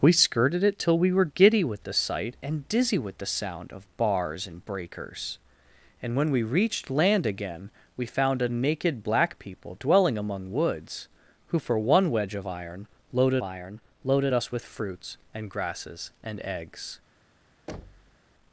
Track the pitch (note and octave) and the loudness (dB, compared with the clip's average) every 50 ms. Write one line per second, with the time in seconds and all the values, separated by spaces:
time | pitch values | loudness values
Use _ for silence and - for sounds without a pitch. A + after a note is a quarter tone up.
0 | - E3+ F3 - - - - G3 - C#3 E3+ F3 F#3+ G#3 G3 - - F3 E3 E3 | 8 8 8 6 4 4 4 2 2 2 2 2 0 0 0 0 2 2 4 4
1 | F3 F#3 F3+ F#3+ F#3 D3+ - - F#3 G#3+ A3 A3 F3 B2 G#2 G#2 - G2 F#2+ - | 4 4 4 2 0 0 6 6 6 8 8 6 2 0 -2 -6 -8 -4 -2 -2
2 | - - F2 D#2 F#2 A#2 - - - C#3+ D#3 D3+ C#3 _ G3+ A#3 B3+ - A3+ D#3 | -2 -2 -2 -2 -4 -4 -6 -8 -6 -4 -4 -4 -4 _ 0 2 2 2 0 0
3 | A2+ G2 F#2+ - G2+ - - - G#2+ F#2+ F2 E2+ F2 - - F#2+ G2 _ _ - | 0 -4 -6 -6 -6 -6 -4 -4 -4 -4 -6 -8 -10 -10 -12 -14 -16 _ _ 0
4 | A#2 G#2+ G2+ F#2 F2+ D#2 D#2 F#2 - G2 E2+ F2 - - G2 F#2+ F2 F2 - - | 2 2 2 2 0 -2 -4 -6 -8 -10 -10 -12 -8 -6 -6 -6 -6 -8 -10 -12
5 | D#2+ - - - - - - - _ _ _ _ _ _ - - - - _ _ | -12 -10 -10 -10 -10 -10 -12 -14 _ _ _ _ _ _ -20 -20 -20 -20 _ _
6 | - A#2 A#2+ C3 D3+ D#3 C#3 B2 A2+ G#2+ B2 F3+ G#3+ A3 - - - - C3 C#3+ | -6 -2 0 0 2 2 2 2 0 2 2 2 2 2 -2 -6 -6 -2 0 2
7 | E3 G3 G#3+ G3 C#3+ A2+ G2 F#2+ G2+ F#2 E2+ E2 F#2+ A2+ _ - - _ _ - | 4 4 4 2 2 0 -2 -2 -6 -6 -6 -8 -12 -14 _ -20 -20 _ _ -6
8 | B2 - - - C3+ C3+ C3+ B2 B2 A#2+ A#2+ A#2+ B2+ C#3+ D#3+ - - E3+ B2+ A2+ | -6 -4 0 0 2 2 2 0 0 -2 0 0 0 0 0 0 -2 -2 -2 -2
9 | G2+ G#2+ A2 B2 E3 - - _ - G2+ F#2 _ - - F#2 - - C3 F3 G3 | -2 0 2 2 2 0 -2 _ -14 -14 -14 _ -12 -14 -12 -4 2 4 4 6
10 | F#3+ D#3 A#2 G#2+ G#2 G#2 G2+ F#2+ F#2 F#2+ G2 C3 E3+ D#3 F#2+ D#2+ E2 - - - | 6 4 2 0 -2 -2 -4 -6 -6 -4 -2 0 0 0 -2 -4 -8 -12 -12 -14
11 | - _ _ _ _ _ _ _ _ _ - D#3+ - - A#2+ A2 G#2+ A#2 D3 F#3 | -14 _ _ _ _ _ _ _ _ _ -4 -4 0 0 0 0 4 4 4 4
12 | G3 E3 A#2+ A2 G#2 G2 G#2+ G2+ F#2+ F#2+ F2+ F2 F2 E2+ F2 F#2+ G#2 _ _ _ | 4 4 2 0 0 -2 -4 -6 -6 -6 -6 -6 -8 -10 -10 -12 -14 _ _ _
13 | _ _ - B2+ C3 C3 C3 C3 G#2 F#2+ F#2 F#2 F2+ F#2 G#2 A2+ _ _ _ _ | _ _ 0 2 2 4 2 0 -2 -4 -8 -8 -10 -12 -14 -16 _ _ _ _
14 | - B2+ C#3 C#3 C3+ C#3 B2+ A#2+ - - - A#2+ - - - - A2 G2 F#2 - | 0 2 2 2 2 2 0 0 0 -2 -6 -6 -6 -8 -8 -6 -6 -6 -6 -8
15 | - - - _ _ _ - A2+ G#2+ G2 - G#2 F#2 F2 E2+ - - - E2+ E2 | -12 -16 -16 _ _ _ -10 -8 -8 -6 -6 -4 -4 -4 -6 -8 -10 -12 -12 -12
16 | - - _ _ - A2 G#2+ G2 - G2 F#2+ F2 E2 D#2+ - - - - - - | -14 -16 _ _ -10 -10 -8 -8 -6 -6 -6 -6 -8 -10 -14 -14 -14 -14 -14 -16
17 | _ _ _ _ _ _ _ _ _ _ _ _ _ - - - - - - - | _ _ _ _ _ _ _ _ _ _ _ _ _ -14 -14 -12 -14 -18 -20 -20
18 | _ _ _ _ _ _ _ _ _ _ | _ _ _ _ _ _ _ _ _ _